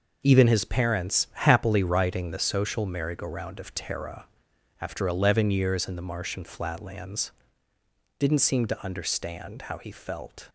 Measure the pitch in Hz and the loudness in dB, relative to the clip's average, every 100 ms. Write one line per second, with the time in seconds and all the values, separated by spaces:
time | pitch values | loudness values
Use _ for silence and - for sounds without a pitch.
0 | _ _ 143 131 120 110 - - 120 104 | _ _ 6 8 8 6 2 0 0 0
1 | 90 - - - - 123 117 104 90 90 | 0 -2 -2 2 4 6 4 2 2 2
2 | 92 90 87 82 - 101 101 - 101 87 | 2 -2 -6 -4 -2 -2 -2 -4 -4 -4
3 | 82 87 85 85 87 101 - - - 76 | -6 -6 -8 -8 -10 -12 -10 -10 -6 -6
4 | - - - _ _ _ _ _ - - | -6 -12 -16 _ _ _ _ _ -10 -2
5 | 92 90 101 104 104 98 95 92 - 87 | -2 4 4 4 4 2 0 0 -2 -6
6 | 90 87 87 - 85 - 82 85 92 87 | -6 -6 -6 -8 -10 -6 -6 -6 -10 -10
7 | 92 101 - _ _ _ _ _ _ _ | -8 -6 -6 _ _ _ _ _ _ _
8 | _ _ 139 147 - 131 113 - 98 92 | _ _ 0 4 4 2 -2 -4 -6 -6
9 | - - 87 85 85 113 - 85 110 - | -4 -4 -6 -10 -12 -12 -10 -10 -10 -12
10 | - 85 65 - - | -10 -10 -10 -16 -20